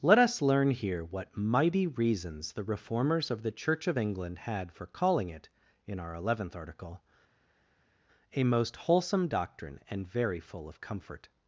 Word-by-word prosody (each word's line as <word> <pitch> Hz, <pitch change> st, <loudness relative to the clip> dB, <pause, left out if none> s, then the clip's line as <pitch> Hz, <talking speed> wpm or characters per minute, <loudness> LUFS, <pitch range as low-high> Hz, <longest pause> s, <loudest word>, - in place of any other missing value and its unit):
Let 195 Hz, +9 st, +10 dB
us 245 Hz, -4 st, +6 dB
learn 140 Hz, 0 st, +5 dB
here 100 Hz, -9 st, -2 dB
what 95 Hz, +3 st, -9 dB
mighty 150 Hz, -, +3 dB
reasons 105 Hz, -, -1 dB
the 105 Hz, -, -5 dB
Reformers 120 Hz, +9 st, 0 dB
of 115 Hz, -3 st, -4 dB
the 110 Hz, -, -1 dB
Church 155 Hz, +9 st, -1 dB
of 175 Hz, -8 st, +1 dB
England 95 Hz, -5 st, -3 dB
had 95 Hz, -6 st, -5 dB
for 90 Hz, -, -12 dB
calling 180 Hz, -, +1 dB
it, 80 Hz, -3 st, -14 dB, 0.4 s
in 100 Hz, -3 st, -7 dB
our 85 Hz, -1 st, -8 dB
Eleventh 100 Hz, +1 st, -2 dB
Article," 85 Hz, +2 st, -12 dB, 1.3 s
a 135 Hz, -, +1 dB
most 120 Hz, -2 st, +3 dB
wholesome 180 Hz, +1 st, +3 dB
doctrine 70 Hz, -, -4 dB
and 100 Hz, -1 st, -5 dB
very 95 Hz, -3 st, -1 dB
full 80 Hz, -, -13 dB
of -, -, -17 dB
comfort." -, -, -10 dB
110 Hz, 160 wpm, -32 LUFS, 90-140 Hz, 1.3 s, Let